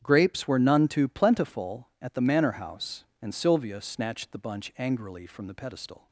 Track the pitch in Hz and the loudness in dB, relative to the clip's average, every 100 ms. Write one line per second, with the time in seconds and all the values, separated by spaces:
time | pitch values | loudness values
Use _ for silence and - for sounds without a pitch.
0 | - 143 180 - - 131 131 147 151 - | 6 6 6 0 0 4 6 6 4 2
1 | 139 - 208 233 156 - 90 113 - _ | -2 4 4 4 0 -4 -8 -10 -16 _
2 | 127 - 127 151 143 98 87 87 - - | -10 0 2 2 0 -2 -12 -12 -12 -14
3 | _ _ 107 - 170 165 113 101 - - | _ _ -12 -2 2 2 0 -10 -12 -6
4 | 113 113 - 107 113 104 - - 127 127 | -6 -6 -12 -10 -8 -8 -10 -8 -4 -4
5 | 104 90 90 - 98 98 131 - - - | -6 -12 -14 -14 -14 -12 -14 -12 -16 -18
6 | _ | _